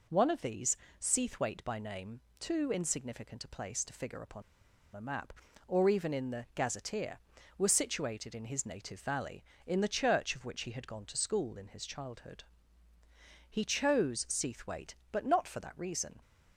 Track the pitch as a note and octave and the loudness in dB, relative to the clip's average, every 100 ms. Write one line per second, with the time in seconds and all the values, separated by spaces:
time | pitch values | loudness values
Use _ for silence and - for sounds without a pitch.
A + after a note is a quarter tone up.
0 | _ E3+ C4+ E4+ B2+ G#2+ A#2 - - - | _ 4 6 4 -2 -2 -2 -2 -6 -6
1 | - - B3 - A#2 - - A2 G#2+ F#2+ | 0 2 0 0 0 0 -4 -2 -4 -6
2 | F#2+ A#2+ _ _ - E4 C#4+ F3+ E3+ C#3 | -8 -10 _ _ -2 0 2 0 0 0
3 | B2 - A2 A2 - - G2+ G#2+ - - | -2 -8 -10 -12 -12 -8 -6 -4 -6 -6
4 | B2+ - A2 G#2+ - _ _ - - G2+ | -6 -6 -10 -12 -16 _ _ -20 -16 -10
5 | A#2 C3+ - - - - - F#3 F#3+ G3+ | -6 -6 -6 -16 -20 -20 2 6 6 6
6 | E3+ C#3 C3 A#2+ A#2+ - B2 G3 - G#3+ | 2 0 0 -4 -6 0 0 0 -4 -4
7 | E3 - _ - - - G3 - C4 - | -4 -6 _ -20 -20 2 4 6 4 0
8 | C3 A2 A2+ A#2 A2+ C#3 A2 F#2 - G2 | -2 -2 -8 -8 -4 -4 -4 -8 -10 -6
9 | - C#3 F2+ F#2+ - - - F#3 G3+ - | -2 -2 -2 -8 -16 -18 0 2 2 4
10 | B3+ F3+ - - B2 - A#2+ A#2 - A2 | 6 6 4 -4 -6 -6 -6 -8 -8 -10
11 | G2+ - - G#3+ C3 G#2+ G2 C#3+ - - | -6 -4 0 2 0 -6 -12 -10 -8 -6
12 | C3+ A2+ - - - - _ - - - | -8 -10 -14 -16 -18 -20 _ -20 -20 -20
13 | - - - - - - G#3 - C#4+ C#4+ | -20 -20 -20 -20 -6 -4 0 2 6 6
14 | D3 A#2 - - C#3 - - D#2+ C2 - | 4 2 -2 0 -2 -4 -6 -6 -8 -16
15 | _ G#3+ B3+ E4+ - G3 E3+ - F3+ E3+ | _ -2 4 4 2 -8 -8 -8 -4 -4
16 | - - - _ - | -6 -10 -20 _ -20